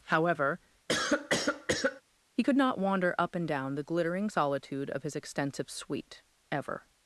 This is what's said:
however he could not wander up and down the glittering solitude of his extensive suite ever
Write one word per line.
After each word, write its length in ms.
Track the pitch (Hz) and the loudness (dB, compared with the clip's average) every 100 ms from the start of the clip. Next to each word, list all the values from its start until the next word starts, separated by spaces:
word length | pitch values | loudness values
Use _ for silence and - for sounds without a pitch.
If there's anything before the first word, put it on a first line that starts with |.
however 540 | - 160 170 156 139 170 _ _ - - - 294 - - - - - - 269 - _ _ _ | 2 2 4 2 0 0 _ _ -2 -2 2 0 0 0 0 -4 -4 0 0 -4 _ _ _
he 100 | - | 0
could 160 | 240 269 | 4 4
not 220 | 262 - | 4 2
wander 360 | 196 196 180 - | 2 4 2 2
up 180 | 175 | 0
and 140 | 175 160 | 0 0
down 260 | 143 135 | 0 -2
the 80 | 139 | -4
glittering 460 | 147 170 165 180 214 | -2 0 0 0 0
solitude 640 | 180 143 139 - 139 139 | 2 2 0 -4 -6 -4
of 140 | 139 | -4
his 120 | 147 151 | -6 -8
extensive 540 | - - 143 - 135 | -6 -2 -2 -4 -8
suite 520 | - - 143 - - _ _ _ | -8 -6 -8 -8 -20 _ _ _
ever 360 | 147 - - _ _ | -4 -4 -10 _ _